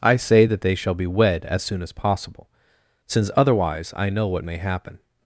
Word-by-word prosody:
I 115 +2 +6
say 110 -3 +6
that 110 -3 -1
they 95 0 +1
shall 95 0 -3
be 90 +1 -4
wed 95 -2 +2
as - - -3
soon 95 -4 -5
as 85 - -11
possible, 100 -1 -4 0.6
since 105 -3 0
otherwise 95 - +2
I 100 +2 -2
know 105 +1 -2
what 90 -2 -4
may 85 0 -8
happen." 90 +1 -7
95 Hz, 205 wpm, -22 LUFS, 90-110 Hz, 0.6 s, I